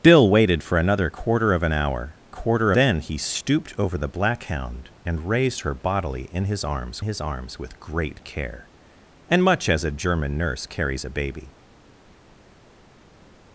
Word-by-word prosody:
Bill 165 -7 +11
waited 100 -6 +5
for 85 - +1
another 90 -1 +2
quarter 115 -3 +2
of 90 - +1
an 85 -2 +1
hour, 70 -1 -2 0.2
quarter 115 -3 +2
then 125 - +5
he 75 -1 -7
stooped 145 - -1
over 100 -6 -1
the 75 0 -4
black 105 - -1
hound 65 -5 -8 0.2
and 85 +1 -4
raised 120 +2 +1
her 75 - -4
bodily 70 -4 -3
in 95 +3 -2
his 100 -5 -2
arms 65 +3 -6
his 105 -4 -4
arms 70 -4 -7
with - - -13
great 80 -2 -5
care, - - -9 0.6
and 175 +2 +5
much 185 -3 +4
as 80 0 +3
a 80 - -1
German 75 -1 -2
nurse 75 -5 -2
carries 70 -1 -3
a - - -9
baby. 70 -2 -6
85 Hz, 165 wpm, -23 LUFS, 75-110 Hz, 0.6 s, Bill